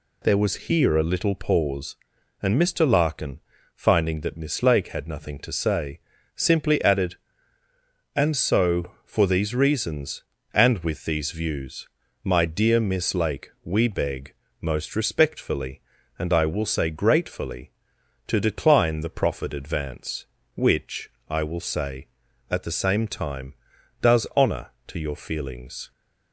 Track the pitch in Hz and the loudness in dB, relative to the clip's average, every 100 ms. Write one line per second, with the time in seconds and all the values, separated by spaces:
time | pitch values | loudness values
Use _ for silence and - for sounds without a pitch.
0 | _ _ - 101 104 - - 165 117 78 | _ _ 0 2 2 -2 -2 2 4 4
1 | 80 90 104 101 - 90 76 69 - - | 2 0 0 -2 2 2 2 -4 -10 -16
2 | _ _ _ _ 98 117 175 - 151 95 | _ _ _ _ 0 2 0 2 4 4
3 | 82 - 73 69 _ _ _ _ - 90 | 2 -2 -8 -8 _ _ _ _ 4 4
4 | 82 78 78 82 78 - 127 117 - 78 | 2 -2 -4 -6 -8 0 4 4 0 -8
5 | 76 76 - 71 - - 110 95 73 71 | -6 -8 -8 -10 -8 -4 -2 -2 -4 -10
6 | _ _ _ - - 160 151 151 101 98 | _ _ _ -6 0 0 2 2 4 4
7 | 90 - _ _ _ _ _ _ _ _ | 0 -4 _ _ _ _ _ _ _ _
8 | _ - 151 147 - 113 87 87 82 _ | _ -2 0 0 0 2 4 2 -2 _
9 | _ - 95 92 104 120 139 143 85 76 | _ 0 2 2 0 2 2 2 -2 -6
10 | 69 - _ _ _ - 123 101 82 76 | -8 -12 _ _ _ 2 4 4 -2 -4
11 | - 78 73 80 82 71 65 - - _ | -2 -2 -4 -4 -4 -4 -8 -14 -18 _
12 | _ _ 95 90 85 80 110 117 104 95 | _ _ 0 2 2 2 2 2 2 -2
13 | - 90 80 69 - _ - 101 117 87 | -2 -2 -2 -4 -10 _ -2 0 2 0
14 | 71 67 69 _ _ _ 82 78 - 107 | -4 -4 -12 _ _ _ -2 -2 -2 -4
15 | - - 156 - - 71 65 65 _ _ | -2 2 0 0 -6 -4 -4 -10 _ _
16 | _ - 90 85 80 92 107 - 82 78 | _ -6 2 2 2 0 -2 -2 -2 0
17 | 104 147 - - 67 62 64 _ _ _ | 2 2 0 -8 -8 -8 -12 _ _ _
18 | _ _ - 107 104 - 160 139 82 78 | _ _ -2 0 0 2 4 6 4 -2
19 | 82 - 85 - 73 71 71 76 69 - | -6 0 -2 0 -6 -6 -4 -4 -4 -10
20 | - - - _ _ - 123 78 - - | -12 -12 -14 _ _ 0 2 2 -2 -12
21 | - _ _ 78 78 85 - - 69 67 | -14 _ _ -2 -2 -4 -6 -4 -4 -8
22 | - _ _ _ _ 92 - - 95 104 | -14 _ _ _ _ -4 -4 -2 0 0
23 | 110 - 78 67 67 - _ _ _ _ | -2 -4 -6 -6 -10 -16 _ _ _ _
24 | 120 120 - - 131 65 57 _ - 85 | 4 4 2 2 2 0 -8 _ -10 -6
25 | 76 73 - 78 67 62 64 - - _ | -4 -6 -6 -6 -4 -8 -12 -14 -16 _
26 | _ _ _ | _ _ _